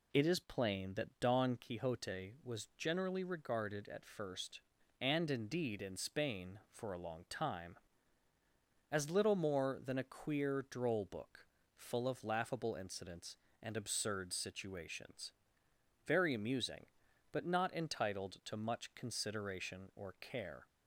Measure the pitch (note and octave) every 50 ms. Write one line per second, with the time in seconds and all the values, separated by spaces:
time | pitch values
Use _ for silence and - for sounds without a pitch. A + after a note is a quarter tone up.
0 | _ _ - C#3+ C#3+ E3 F3+ E3+ - - - - B2 G#2+ G2 F#2+ F#2+ F#2+ F#2+ G#2+
1 | - - - _ - B2 B2 B2+ C3 B2+ B2 - - - A#2+ G#2+ - B2+ A#2+ -
2 | - - F#2+ F#2 F#2 F#2+ A#2 D3 - B2 A#2 G#2+ - _ _ - - D#3 E3+ F#3
3 | F#3+ F#3 F#3 F#3 F#3 F3+ F3+ D#3+ - - A#2+ A2+ G#2+ G2+ G#2 G2+ G2+ - - -
4 | - - - - G#2 F#2+ F2+ - - - - - _ _ _ _ _ _ _ _
5 | A#2+ C3 D3 E3 F3 D3+ C#3 A#2+ G#2+ G#2 D3 F3 E3 B2 G#2 G2 G#2 F#2+ F#2+ -
6 | - - _ D3 D3+ C#3+ A2 F#2 F2+ F#2 F#2+ G2+ - _ - - - G#2+ F#2 F2
7 | F2 E2 E2 E2 F#2 _ - - D#3+ C#3 G#2 F2 E2+ E2+ E2+ - _ _ _ _
8 | _ _ _ _ _ _ _ _ _ _ _ _ _ _ _ _ _ _ - D#3
9 | C#3+ D3 E3+ G3 G#3 A3 G#3 F#3+ D#3+ D3+ C#3+ C#3 C3+ C3+ C3 - B2 C3 C3 C3+
10 | B2+ _ - - - D#3 D3+ C#3+ C#3+ C#3 C#3 C3+ C3 - - B2+ B2 A#2+ A2+ G#2+
11 | G2 - - D#2 - _ _ - - _ _ _ _ _ _ - - - - A#2+
12 | A#2+ C3 C3 - - G#2+ A2 A2+ A#2 - - A2+ A#2+ A#2 G2+ - F#2+ F2+ - -
13 | F2+ F2+ E2+ E2+ - - - _ _ _ _ _ - A2 G#2+ A2+ G2+ - - -
14 | - A2+ G2+ F#2+ F#2 F2+ - - - G2 - - - G2 F#2+ F2 D#2+ D#2 - -
15 | - - - - - - _ _ _ _ _ _ _ _ _ _ _ _ _ _
16 | _ - D3 F#3 F3+ D#3+ C3 G#2+ G#2 A2+ C3+ B2+ G#2+ D#2+ D2+ - - _ _ _
17 | _ _ _ _ _ _ - D3+ - F3 F3+ F3+ F#3 F3+ - E3+ E3 D#3 - -
18 | A2+ G#2+ G2 G2 G2 F#2+ - - _ - - G#2+ G#2+ A2+ A#2+ - - - _ -
19 | - A#2+ - - - G#2+ G#2 G#2+ G2+ G2+ F#2+ F#2 - - - F#2 F#2+ F#2+ _ G#2+
20 | G#2 F#2+ - _ - - - B2 G2 E2+ C#2+ B1+ - _ _ _ _